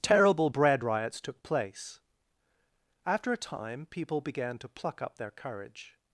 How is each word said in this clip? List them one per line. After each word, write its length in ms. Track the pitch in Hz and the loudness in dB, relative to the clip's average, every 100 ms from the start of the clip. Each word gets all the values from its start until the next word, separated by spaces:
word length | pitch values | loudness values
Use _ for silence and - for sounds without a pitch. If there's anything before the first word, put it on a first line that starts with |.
Terrible 480 | - 208 202 165 156 | 6 8 8 6 2
bread 380 | 131 147 135 | 4 4 4
riots 380 | 120 110 113 - | 2 0 -2 -6
took 220 | - - | -12 -12
place. 580 | - 147 101 - - - _ _ _ _ _ _ _ _ _ _ 175 | -2 -2 -2 -8 -16 -18 _ _ _ _ _ _ _ _ _ _ -2
After 240 | 208 254 | 0 0
a 40 | 233 | -4
time 500 | - 147 110 123 160 | -4 -8 -8 -10 -10
people 320 | - 156 151 | -8 -4 -4
began 380 | 139 135 123 123 | -2 -4 -4 -6
to 100 | 123 | -12
pluck 320 | - 170 - | -6 -8 -6
up 160 | 123 _ | -10 _
their 140 | 107 | -10
courage. 640 | - 139 104 101 - - _ _ | -8 -10 -10 -12 -16 -20 _ _